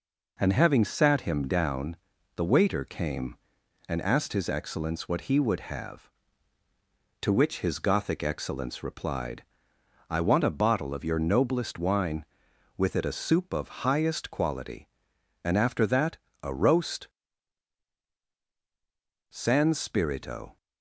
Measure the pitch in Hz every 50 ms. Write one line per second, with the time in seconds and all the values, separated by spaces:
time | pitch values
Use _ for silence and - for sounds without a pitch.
0 | _ _ _ _ _ _ _ - 101 92 95 113 160 165 147 120 107 - - -
1 | 156 147 147 139 - 90 80 73 69 67 90 87 85 73 67 65 69 80 85 _
2 | _ _ _ _ _ _ _ - 87 87 113 160 202 196 - 73 67 _ - -
3 | 90 76 67 67 65 62 62 _ _ _ _ _ _ _ _ _ _ - 85 85
4 | - 95 117 151 - - - 101 90 - 76 78 - - - 82 78 80 82 -
5 | - - 87 87 - - 135 143 143 117 92 - - - 71 64 - 50 50 -
6 | - _ _ _ _ _ _ _ _ _ _ _ _ _ _ _ _ _ _ _
7 | _ _ _ _ - - 98 107 143 156 - - - 87 76 - - 98 98 104
8 | - - 87 - 78 73 76 - - - 78 65 65 60 - - - 67 - -
9 | - 80 69 65 62 60 58 - - _ _ _ _ _ _ _ _ _ _ _
10 | _ _ 80 82 85 92 131 165 170 110 78 71 107 113 113 95 80 69 71 69
11 | 78 80 82 80 80 82 95 117 139 123 131 123 117 - - - 85 90 101 101
12 | 95 82 78 78 76 _ _ _ _ _ _ _ _ _ _ - 95 90 - 87
13 | - 73 67 - - - 165 180 180 _ - 76 71 - - - - 127 139 156
14 | 160 160 156 - - - - - 90 78 69 65 65 - 57 53 - _ _ _
15 | _ _ _ _ _ _ _ _ - 87 87 104 113 123 - - 113 98 123 131
16 | 147 165 - _ _ _ _ _ - 69 67 67 87 123 160 175 165 - - -
17 | - _ _ _ _ _ _ _ _ _ _ _ _ _ _ _ _ _ _ _
18 | _ _ _ _ _ _ _ _ _ _ _ _ _ _ _ _ _ _ _ _
19 | _ _ _ _ _ _ - - - - 131 143 151 160 160 - - - - 110
20 | 85 73 69 65 - - 60 53 53 53 - _ _ _ _ _